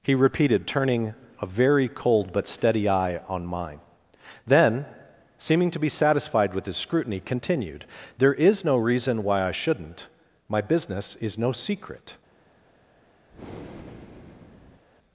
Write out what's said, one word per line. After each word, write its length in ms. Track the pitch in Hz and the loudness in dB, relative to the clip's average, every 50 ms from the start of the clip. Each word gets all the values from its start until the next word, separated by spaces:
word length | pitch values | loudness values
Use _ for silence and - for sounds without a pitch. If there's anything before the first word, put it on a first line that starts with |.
| _ | _
he 120 | - 139 | 2 4
repeated, 520 | 127 131 131 - - 151 139 113 95 - | 4 4 4 4 2 2 4 4 2 2
turning 460 | - - 139 135 131 123 117 113 107 110 - - - - - | -2 -2 0 0 2 0 0 -2 -4 -6 -12 -20 -20 -10 -10
a 40 | 104 | -10
very 420 | 95 92 107 127 135 147 143 135 | -6 0 2 2 4 4 2 0
cold 440 | 120 - - - 127 117 107 98 90 90 | -2 -6 -2 0 2 2 2 2 0 -4
but 140 | 101 95 | -4 -4
steady 400 | - - - - 117 110 110 101 | -4 -6 0 0 0 2 2 0
eye 320 | 101 98 95 92 90 87 82 - | 2 2 2 0 0 -4 -6 -6
on 180 | - 95 90 87 | -8 -8 -6 -6
mine; 340 | 87 87 87 87 78 76 73 _ _ _ _ _ _ _ _ - - - - _ | -6 -6 -6 -8 -8 -12 -18 _ _ _ _ _ _ _ _ -20 -20 -20 -18 _
then, 400 | 113 131 156 165 117 110 131 143 - - - - - - _ _ _ _ | 4 6 6 6 4 2 0 -6 -10 -16 -20 -20 -20 -20 _ _ _ _
seeming 340 | _ - - 160 170 180 175 | _ -2 0 2 2 2 0
to 80 | 170 147 | 0 -2
be 100 | 151 147 | -4 -4
satisfied 640 | - - 151 151 151 143 - - - 113 104 98 95 | 0 2 2 4 4 2 0 0 2 2 2 2 0
with 120 | 95 - | -6 -6
his 120 | 101 90 | -6 -8
scrutiny, 420 | - - - 170 165 - 117 101 95 | -8 -6 -2 -2 -2 -2 -2 -6 -8
continued, 640 | 92 - 127 123 - - 180 147 107 80 69 71 - - - - - - _ | -4 -4 -4 -4 -2 -2 -2 -2 -2 -8 -10 -14 -18 -20 -20 -20 -20 -20 _
"There 160 | - 127 139 139 | 2 4 4 4
is 320 | - 151 190 214 202 - | 6 4 4 4 4 0
no 120 | 160 135 | 2 2
reason 460 | 123 110 117 120 123 120 135 120 110 98 | 2 2 2 0 2 0 0 -2 0 0
why 200 | 101 101 98 95 | 0 2 2 2
I 80 | 90 | 0
shouldn't; 560 | 87 - - 160 160 104 80 78 85 - - - _ _ _ _ _ _ _ | -2 -2 -2 -2 -2 -2 -4 -14 -14 -18 -20 -20 _ _ _ _ _ _ _
my 140 | _ 110 107 | _ -2 -2
business 540 | 101 101 156 170 - - 95 98 104 - - | 0 0 0 -2 0 -4 -6 -6 -6 -8 -10
is 220 | - 117 107 98 | -8 -8 -6 -4
no 140 | 107 117 123 | -2 -2 -2
secret. 640 | 127 - - - 208 202 - - - - _ - - _ _ _ _ _ _ _ _ _ _ _ _ _ _ _ _ _ _ _ _ _ _ _ - - - - - - - - - - - - - - - - - - - - - - - - - - - - - _ _ _ _ _ _ _ | -2 -4 -4 -6 -6 -6 -6 -16 -16 -16 _ -20 -20 _ _ _ _ _ _ _ _ _ _ _ _ _ _ _ _ _ _ _ _ _ _ _ -20 -20 -18 -16 -16 -16 -16 -16 -18 -18 -18 -18 -18 -20 -20 -20 -20 -20 -20 -20 -20 -20 -20 -20 -20 -20 -20 -20 -20 _ _ _ _ _ _ _